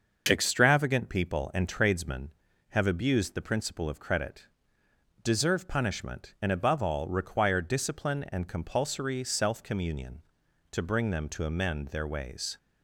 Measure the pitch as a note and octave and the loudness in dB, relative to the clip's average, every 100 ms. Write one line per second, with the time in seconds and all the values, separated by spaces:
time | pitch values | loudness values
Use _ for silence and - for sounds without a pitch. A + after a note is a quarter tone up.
0 | _ _ - G2 - - B2+ D3 C#3+ C3 | _ _ 2 2 2 6 6 6 4 0
1 | A2 F#2+ E2+ D#2+ C2+ - F2+ - G#2+ F2 | 0 -2 0 -2 0 0 0 4 4 4
2 | D#2 C2 C#2+ _ _ _ _ A2 G2 F2 | -2 -6 -8 _ _ _ _ 0 2 0
3 | B2+ B2+ F2+ - - A2 - - D#2+ D2 | 2 2 0 -6 -2 -4 -4 -4 -4 -4
4 | - F2 C2+ - - _ _ _ _ _ | -2 -2 -2 -10 -20 _ _ _ _ _
5 | _ _ A#2 A2+ D#3 F#3 - C#3+ A#2 - | _ _ 0 2 2 0 0 0 0 -2
6 | B1 B1 - _ G2+ F#2 A#2+ D3+ F#2 D2 | -8 -10 -14 _ 0 2 2 2 0 0
7 | E2+ F#2 - - G#2 F#2 E2+ C3+ - D3 | 0 -2 -2 2 4 4 0 -2 -2 -4
8 | D3 C#3+ - F#2 F2+ F2 D#2+ B2 C#3+ - | -4 -4 -4 -4 -2 -4 -2 -2 -2 -4
9 | C3+ C3 B2 - G#2 A2+ - G#2 E2+ D2 | -4 -4 -4 0 0 0 -4 -2 0 -2
10 | B1+ B1 _ _ _ _ _ - F2 A2+ | -8 -14 _ _ _ _ _ -4 0 0
11 | A2+ E2+ D2+ - D#2+ E2 F#2 D2+ C#2 D2+ | 2 0 -2 -2 -2 0 0 -2 -4 -4
12 | D2+ D2+ B1+ - - - _ _ | -4 -6 -8 -8 -10 -10 _ _